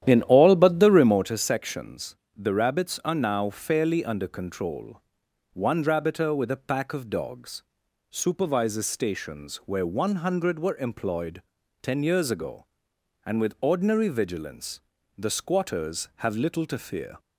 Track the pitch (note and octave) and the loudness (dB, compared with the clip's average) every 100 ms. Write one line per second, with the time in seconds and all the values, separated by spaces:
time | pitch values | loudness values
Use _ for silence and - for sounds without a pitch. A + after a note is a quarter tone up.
0 | - A#2+ - C3 E3+ F#3 F#3 E3+ G#3 F#3+ | 6 6 8 8 10 8 6 8 8 8
1 | A#2+ G2+ F#2+ A2 - A#2 - - A1 B1 | 8 4 2 -4 -2 -4 -4 -10 -12 -14
2 | - - _ - G#2 G2 A#2+ D3 F3+ - | -16 -16 _ -6 -2 2 0 0 -6 -6
3 | - E3 A2 G#2 G#2 - - D#3 D#3+ E3+ | -4 -2 0 0 -2 -6 -2 0 2 0
4 | A#2 G#2 F2+ - F2+ - F2+ C#2+ A1 - | -2 -4 -4 -6 -10 -6 -6 -6 -12 -20
5 | _ _ _ _ _ F2+ G#2+ E3 D3+ D#3 | _ _ _ _ _ -2 0 0 0 0
6 | D#3 D#3 D#3 D3 A#2 C3 - C3+ C3+ D3 | -2 -2 -2 -2 -4 -6 -4 -4 -4 -10
7 | A#2 F#2+ C#2 - B2 - _ _ _ _ | -4 -6 -6 -12 -16 -16 _ _ _ _
8 | _ - F3 E3+ F3+ C3 A2+ G#2+ G#2 - | _ -4 -4 -2 0 2 0 -2 -6 -4
9 | A2+ F#2+ - D2 C#2+ - - F#2+ F2 G2+ | -4 -4 -8 -12 -14 -14 -6 -2 -2 -2
10 | F#3+ F#3+ F3 F3+ F3 D#3+ F3+ - B2 G#2+ | -2 -2 -2 0 -2 -2 -4 -4 -6 -4
11 | G2+ E2+ E2+ F2 _ _ _ _ - C3+ | -4 -4 -6 -10 _ _ _ _ -6 -2
12 | D3 F3+ C#3+ F#2+ C#2+ G#1+ _ _ _ _ | 0 -2 -2 -4 -6 -10 _ _ _ _
13 | _ _ - A2+ A2 - C#3 F3+ G3+ A3 | _ _ -4 -2 -2 0 -2 0 0 0
14 | G#3+ A#2 F#2+ F2 D2+ A#1+ - - _ _ | 0 -2 -2 -4 -8 -12 -14 -16 _ _
15 | _ - G#2 - - F#3+ F#3 F2+ D#2 E2 | _ -8 -6 -6 -2 -2 -2 -4 -6 -8
16 | - _ A2+ G#2+ D#3 E3 D#3+ B2 - F2+ | -12 _ -4 -2 -2 -2 -6 -8 -8 -10
17 | A#1 - _ | -10 -16 _